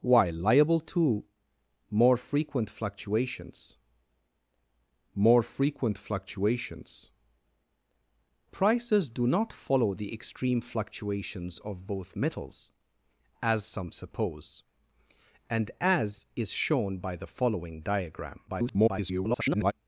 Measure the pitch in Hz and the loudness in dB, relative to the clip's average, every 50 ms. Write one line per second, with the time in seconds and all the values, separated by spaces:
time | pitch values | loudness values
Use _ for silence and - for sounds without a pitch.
0 | - 123 123 117 98 87 82 82 87 104 120 143 151 156 165 165 - - - 180 | 4 6 6 6 6 4 0 0 2 4 4 4 6 4 2 0 0 -2 0 2
1 | 165 143 110 101 - _ _ _ _ _ _ _ _ _ _ _ _ _ 104 104 | 4 4 2 0 -2 _ _ _ _ _ _ _ _ _ _ _ _ _ 2 4
2 | 117 127 127 117 - - - 147 - - - 127 110 - - - 110 101 - - | 6 6 6 2 0 -2 -2 -2 -2 0 -2 -2 -2 -2 -4 -6 -6 -6 -6 -8
3 | - 98 104 113 131 127 - - - - - - - - - _ _ _ _ _ | -4 -2 0 0 0 -2 -6 -10 -10 -10 -10 -8 -10 -10 -10 _ _ _ _ _
4 | _ _ _ _ _ _ _ _ _ _ _ _ _ _ _ _ _ _ _ _ | _ _ _ _ _ _ _ _ _ _ _ _ _ _ _ _ _ _ _ _
5 | _ _ _ 101 101 113 120 120 110 - - - 135 147 143 - 135 113 101 - | _ _ _ 4 6 8 8 6 4 2 -2 0 0 0 0 0 0 0 0 -2
6 | - - 107 92 - - - 95 98 107 123 120 - - 82 80 - - - - | -4 -2 -4 -2 -2 -6 -4 0 0 2 2 0 -4 -8 -10 -12 -10 -10 -10 -12
7 | - - _ _ _ _ _ _ _ _ _ _ _ _ _ _ _ _ _ _ | -12 -14 _ _ _ _ _ _ _ _ _ _ _ _ _ _ _ _ _ _
8 | _ _ _ _ _ _ _ _ _ _ - - 190 208 233 240 - - 220 208 | _ _ _ _ _ _ _ _ _ _ -4 0 2 2 2 2 2 2 2 2
9 | 170 117 113 123 120 120 151 196 226 - - - - - 135 131 120 101 95 101 | 2 0 -2 0 2 2 2 2 0 -2 -6 -16 0 2 4 4 4 2 0 -2
10 | 107 98 113 104 - - - - 127 127 127 120 113 - - 113 101 - - - | -6 -6 -6 -8 -10 -12 -6 -2 0 0 0 0 -2 -2 -4 -4 -4 -4 -8 -6
11 | 107 104 101 101 98 - - 95 87 90 - - - 104 98 90 95 98 101 95 | -4 -2 -2 -2 -4 -6 -8 -6 -6 -6 -8 -8 -8 -8 -8 -8 -6 -6 -6 -6
12 | 90 - - 95 123 160 - - 73 67 - - - - _ _ _ _ _ _ | -6 -8 -4 -2 -2 -2 -2 -4 -10 -10 -10 -14 -14 -14 _ _ _ _ _ _
13 | _ _ _ _ _ _ _ _ - 117 113 110 - - - 104 92 85 - - | _ _ _ _ _ _ _ _ 0 2 2 2 0 -2 -2 -2 -4 -4 -6 -8
14 | - - - - 113 92 76 78 76 - - - _ _ _ _ _ _ _ _ | -10 -8 -2 -2 -2 -2 -2 -6 -10 -10 -12 -12 _ _ _ _ _ _ _ _
15 | _ _ _ _ _ _ _ _ _ _ 117 113 110 104 - _ - 185 185 156 | _ _ _ _ _ _ _ _ _ _ -2 -2 -2 -2 -4 _ 0 2 2 2
16 | 117 104 - - - _ _ - 113 - - - - - 156 131 107 98 95 92 | 2 0 -2 -4 -6 _ _ -4 -4 -2 -2 -2 0 0 2 0 2 -2 -4 -4
17 | 90 92 90 85 92 - - - 127 120 107 87 85 82 80 80 80 98 104 101 | -4 -6 -6 -6 -8 -12 -4 0 0 0 0 -2 -4 -8 -10 -8 -4 -2 -2 -2
18 | 92 80 - - 82 73 - - _ - 92 92 120 127 - 98 107 113 101 104 | -2 -4 -8 -10 -10 -10 -12 -14 _ -8 -4 -2 -2 -2 2 4 4 4 4 0
19 | 98 - 92 92 92 110 117 - - 131 156 104 95 98 - _ _ | -2 -2 -2 -2 0 0 0 0 0 0 0 2 2 2 0 _ _